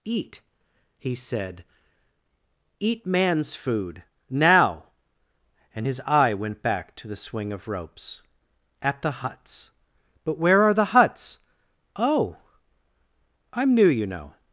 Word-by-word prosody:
"Eat!" 225 -2 -6 0.6
he 130 - -5
said. 105 -8 -5 1.2
"Eat 225 +2 -2
Man's 180 -4 +1
food, 95 -8 -5 0.3
now." 155 - +5 0.9
And 110 +3 -5
his 130 -1 -2
eye 145 -6 +5
went 105 +1 -7
back - - -3
to - - -14
the 105 - -8
swing 105 0 -7
of 100 0 -10
ropes. 95 -7 -7 0.6
"At 140 0 -2
the 155 -5 -3
huts." - - -8 0.5
"But 155 0 -4
where 185 +5 +6
are 210 -1 +5
the 215 +2 +1
huts?" 245 - +4 0.6
"Oh!" 300 - 0 1.2
"I'm 255 +1 +2
new, 210 -5 +7
you 110 -6 +1
know." 80 -6 -11
135 Hz, 125 wpm, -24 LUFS, -, 1.2 s, new